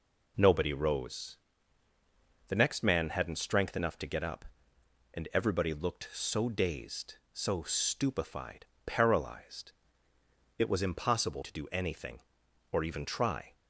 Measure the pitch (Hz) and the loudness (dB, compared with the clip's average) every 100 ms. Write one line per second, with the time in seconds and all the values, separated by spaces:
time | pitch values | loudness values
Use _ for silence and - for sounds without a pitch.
0 | _ _ _ - 98 85 73 69 76 71 | _ _ _ 6 8 8 2 2 2 2
1 | 62 - - - _ _ _ _ _ _ | -2 -10 -14 -18 _ _ _ _ _ _
2 | _ _ _ _ _ 95 131 - 110 85 | _ _ _ _ _ 2 2 4 2 2
3 | 80 - 85 78 - 104 92 90 85 - | 2 -2 -2 -4 0 2 2 -2 -4 -4
4 | 78 78 82 69 - _ _ _ _ _ | -4 -4 -4 -8 -14 _ _ _ _ _
5 | _ - 80 95 107 87 82 76 85 - | _ -10 -2 0 2 0 0 -2 -4 -6
6 | - - - 107 120 98 90 71 57 - | -14 -8 -4 -2 -2 0 0 0 -10 -12
7 | - - _ - - 92 80 - - - | -14 -18 _ -6 -2 -2 -2 -2 -2 -2
8 | 139 - 78 73 62 - - _ - - | -2 -2 -6 -8 -10 -14 -20 _ -6 4
9 | 117 98 60 57 - - - _ _ _ | 6 6 0 -12 -14 -16 -18 _ _ _
10 | _ _ _ _ _ - 113 95 95 82 | _ _ _ _ _ -2 0 2 0 0
11 | - 117 - 71 - 82 71 92 90 73 | 0 2 0 -4 -8 -8 -6 -4 -4 -4
12 | 64 58 _ _ _ _ _ 85 80 76 | -10 -12 _ _ _ _ _ -2 -2 -4
13 | 73 - 117 71 - _ | -8 -2 -2 -2 -10 _